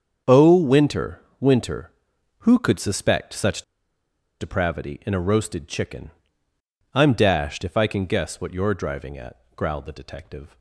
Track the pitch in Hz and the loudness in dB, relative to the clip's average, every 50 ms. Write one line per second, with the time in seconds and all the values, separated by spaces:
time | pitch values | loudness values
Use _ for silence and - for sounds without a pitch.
0 | _ _ _ _ _ - 127 139 151 165 175 185 165 123 131 147 147 139 - 90 | _ _ _ _ _ 6 8 8 8 8 6 6 4 4 4 4 4 4 0 -4
1 | 62 53 85 - _ _ _ _ 127 135 135 117 - - 73 58 - - _ _ | -6 -6 -10 -16 _ _ _ _ 2 2 2 2 2 -4 -8 -8 -10 -16 _ _
2 | _ _ _ _ _ _ _ _ - 226 247 240 - - 104 - - 104 101 - | _ _ _ _ _ _ _ _ 2 4 4 4 4 0 0 0 -2 -6 -6 -2
3 | - 117 98 - - _ - - - 104 80 - _ _ _ _ _ _ _ _ | 0 0 0 0 -2 _ -10 -2 -2 -2 -2 -4 _ _ _ _ _ _ _ _
4 | _ _ _ _ _ _ _ _ - - - 101 87 85 76 78 69 71 71 - | _ _ _ _ _ _ _ _ -12 -6 -4 -2 -2 -2 -4 -6 -10 -10 -12 -8
5 | - 110 98 92 85 95 104 110 107 - - 87 71 _ - - 98 - - 64 | -6 -4 -4 -2 0 0 0 0 0 -4 -10 -10 -10 _ -6 -8 -6 -6 -8 -16
6 | - 76 _ _ _ _ _ _ _ _ _ _ _ _ _ _ _ _ _ 127 | -16 -16 _ _ _ _ _ _ _ _ _ _ _ _ _ _ _ _ _ 2
7 | 151 151 113 - 110 98 90 78 73 73 - - - 90 _ 110 110 107 - 104 | 2 2 4 4 2 2 2 0 -2 -6 -8 -8 -10 -4 _ 0 -2 0 -2 -4
8 | 95 87 110 98 78 - - - 92 78 85 90 95 107 101 85 92 78 71 71 | -4 -2 -4 -4 -4 -6 -8 -10 -10 -10 -6 -4 -2 -2 -2 -4 -4 -6 -6 -8
9 | - 67 71 67 60 60 - _ _ _ _ - 98 80 76 73 69 78 71 - | -10 -14 -14 -14 -16 -16 -18 _ _ _ _ -8 -6 -6 -6 -6 -10 -12 -16 -16
10 | 67 - - 71 - _ - 71 71 - _ _ | -16 -16 -16 -18 -16 _ -16 -16 -16 -18 _ _